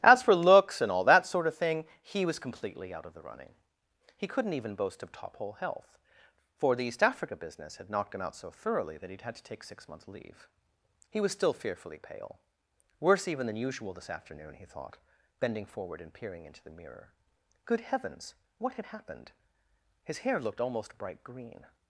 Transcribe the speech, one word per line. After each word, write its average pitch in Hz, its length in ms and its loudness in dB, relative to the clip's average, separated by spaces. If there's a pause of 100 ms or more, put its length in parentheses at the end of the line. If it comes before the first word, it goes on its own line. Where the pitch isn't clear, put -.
As 247 200 12
for 226 100 6
looks 185 480 8
and 107 100 2
all 92 120 2
that 170 240 8
sort 175 180 0
of 156 100 0
thing, 160 300 -2 (160)
he 196 240 -2
was 165 140 -2
completely 95 540 -8
out 80 120 -10
of 80 80 -14
the 80 80 -16
running. 64 300 -14 (680)
He 208 100 -6
couldn't 226 260 -2
even 110 220 -4
boast 98 280 -4
of 92 80 -14
top - 260 -14
hole 104 240 -10
health, - 380 -10 (600)
for 131 180 4
the 123 100 -2
East 120 160 -2
Africa 208 340 0
business 80 420 -14
had 95 120 -16
knocked 104 240 -2
him 101 60 -8
out 92 160 -6
so 90 140 -14
thoroughly 98 480 -4
that 90 120 -12
he'd 95 120 -14
had 117 140 -10
to - 80 -20
take - 200 -14
six - 240 -18
months' 78 200 -16
leave. - 400 -18 (600)
He 214 120 -4
was 202 100 0
still 160 220 2
fearfully 85 500 -8
pale, - 380 -14 (580)
worse 185 300 2
even 135 180 -4
than 107 80 -4
usual 113 380 -6
this - 180 -14
afternoon, 76 440 -12
he 95 100 -20
thought, - 340 -14 (400)
bending 110 280 -2
forward 87 340 -10
and 82 120 -16
peering 87 320 -12
into 69 180 -20
the 78 80 -18
mirror. 80 420 -18 (520)
Good 233 160 0
heavens! - 540 -6 (240)
What 247 160 -6
had 208 120 -10
happened? - 480 -16 (720)
His - 140 -8
hair 240 220 -2
looked 113 220 -4
almost 120 360 -4
bright 95 260 -10
green. 123 420 -16 (240)